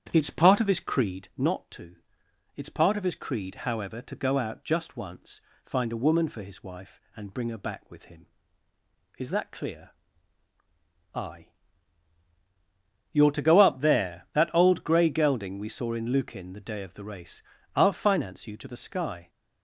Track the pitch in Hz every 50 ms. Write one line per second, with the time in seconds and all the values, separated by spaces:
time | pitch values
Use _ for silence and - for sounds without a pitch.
0 | _ - - 165 147 - - - 160 185 202 - 220 190 190 - - - - 143
1 | 117 98 90 95 - - _ - 131 160 185 - _ _ - - 101 85 87 _
2 | _ _ _ _ _ _ _ _ _ _ _ - 139 - _ - 160 190 214 214
3 | 175 185 - _ - - 139 110 95 95 - - - 123 117 110 101 95 - 113
4 | - - - - - 131 139 139 120 110 - - _ - 156 170 - - - 123
5 | 104 87 87 - _ - - - _ _ _ _ _ - - 127 123 113 117 113
6 | 120 151 160 165 165 - - 113 95 101 92 - - 95 90 90 98 - - _
7 | _ _ _ 113 104 98 - 131 120 117 113 107 - 113 98 - _ _ 85 78
8 | - - 85 82 78 _ _ _ _ _ _ _ _ _ _ _ _ _ _ _
9 | _ _ _ _ 131 127 170 208 - _ - - 160 117 85 76 82 - _ _
10 | _ _ _ _ _ _ _ _ _ _ _ _ _ _ _ _ _ _ _ _
11 | _ _ - 123 104 85 82 85 82 _ _ _ _ _ _ _ _ _ _ _
12 | _ _ _ _ _ _ _ _ _ _ _ _ _ _ _ _ _ _ _ _
13 | _ _ _ 147 147 147 143 - 123 156 165 196 202 170 - 135 135 156 143 117
14 | 98 90 85 92 - _ _ 151 165 - - 170 180 185 185 - _ - 165 170
15 | 175 160 131 156 156 147 135 110 101 92 98 98 104 107 - - 123 117 117 117
16 | 113 117 127 135 135 - - 104 90 92 92 104 98 - 107 104 98 90 - -
17 | 101 104 104 92 85 - - - _ _ _ _ _ _ _ 135 160 196 - -
18 | - 208 196 180 117 92 92 - - 107 104 104 - 120 120 - - - - 185
19 | 170 123 90 87 85 _ _ _ _ _ _ _